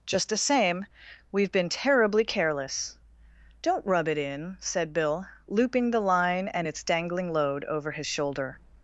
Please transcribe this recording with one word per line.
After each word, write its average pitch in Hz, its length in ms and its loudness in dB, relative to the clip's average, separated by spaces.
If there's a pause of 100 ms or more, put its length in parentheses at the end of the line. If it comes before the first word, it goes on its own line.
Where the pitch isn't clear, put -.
"Just - 220 -2
the 220 80 -2
same, 202 500 2 (440)
we've 196 200 0
been 175 180 2
terribly 226 540 4
careless!" 156 760 -2 (640)
"Don't 349 240 0
rub 175 220 2
it 156 100 0
in," 147 420 -6
said 160 340 -2
Bill, 160 340 0 (200)
looping 240 440 2
the 233 100 2
line 185 460 2
and 170 200 -2
its - 180 -6
dangling 175 500 -2
load 143 320 0
over 147 260 -4
his 147 140 -8
shoulder. 139 540 -4 (240)